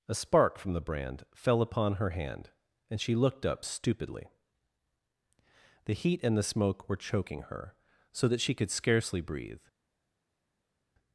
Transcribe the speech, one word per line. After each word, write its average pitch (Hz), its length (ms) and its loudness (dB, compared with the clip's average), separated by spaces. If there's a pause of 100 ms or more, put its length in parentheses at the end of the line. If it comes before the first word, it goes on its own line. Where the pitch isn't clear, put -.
A 104 80 -2
spark - 420 4
from 92 160 -4
the 85 80 0
brand 71 520 -4
fell 117 280 4
upon 110 320 2
her 95 180 0
hand, 69 380 -6 (400)
and 107 100 -4
she 117 160 0
looked 127 300 2
up 80 200 -2
stupidly. - 640 -4 (1600)
The 107 100 -2
heat 175 300 0
and 113 140 4
the 101 60 2
smoke 101 440 0
were 98 80 -2
choking 82 480 -4
her - 320 -12 (360)
so - 160 0
that 117 120 2
she - 140 0
could - 180 -2
scarcely 113 500 0
breathe. 64 400 -10 (1500)